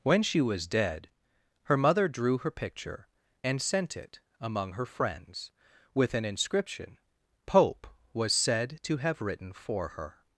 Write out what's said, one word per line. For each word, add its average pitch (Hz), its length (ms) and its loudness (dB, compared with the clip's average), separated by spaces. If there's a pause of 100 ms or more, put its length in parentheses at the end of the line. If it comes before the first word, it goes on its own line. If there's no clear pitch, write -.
When 185 200 6
she 175 180 2
was 101 240 0
dead 87 440 0 (540)
her 143 140 2
mother 170 300 4
drew 127 320 0
her 165 100 -4
picture - 580 -8 (360)
and 135 180 -2
sent 190 360 -2
it - 240 -14 (180)
among 104 340 -4
her 123 120 -4
friends 90 680 -6 (420)
with 127 220 4
an 110 100 0
inscription - 760 -4 (480)
Pope - 380 4 (280)
was 113 200 0
said 123 500 0
to 151 160 -2
have 156 220 -2
written 92 300 -4
for 92 380 -4
her. 78 300 -10 (180)